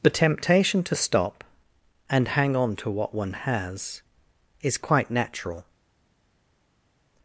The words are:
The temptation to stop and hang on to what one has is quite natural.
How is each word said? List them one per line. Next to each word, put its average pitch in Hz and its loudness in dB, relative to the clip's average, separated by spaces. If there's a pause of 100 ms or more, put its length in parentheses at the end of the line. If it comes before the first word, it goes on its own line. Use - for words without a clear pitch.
The 160 8
temptation 175 2
to - -2
stop - 0 (640)
and 131 2
hang 139 0
on 123 0
to - -6
what 104 -4
one 104 -4
has 95 -6 (600)
is 135 -2
quite - 0
natural. 95 -4 (1600)